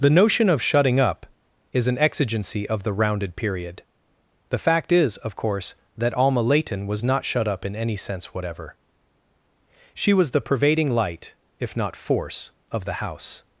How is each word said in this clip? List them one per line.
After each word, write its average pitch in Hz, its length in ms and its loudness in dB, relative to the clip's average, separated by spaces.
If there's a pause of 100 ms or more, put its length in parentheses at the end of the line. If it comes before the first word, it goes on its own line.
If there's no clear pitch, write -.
The 139 80 4
notion 202 400 6
of 147 140 2
shutting 135 360 4
up 107 280 0 (460)
is 120 140 2
an 123 120 0
exigency 113 680 0
of 107 140 -4
the 104 100 -2
rounded 101 440 -2
period. 90 480 -6 (680)
The 117 80 -2
fact 165 340 0
is, 170 260 4
of - 180 -8
course, 101 400 -4 (200)
that 117 200 -2
Alma 131 260 2
Leighton 113 460 0
was 104 160 0
not 127 200 0
shut 113 240 -2
up 98 160 -4
in 101 120 -6
any 113 200 -2
sense 98 380 -6
whatever. 85 440 -8 (1160)
She - 180 2
was 185 200 4
the 139 100 2
pervading 147 480 2
light, 101 460 -2 (240)
if - 180 -6
not 101 180 -2
force, - 560 -2 (200)
of 104 140 -4
the 92 80 -4
house. - 500 -6 (160)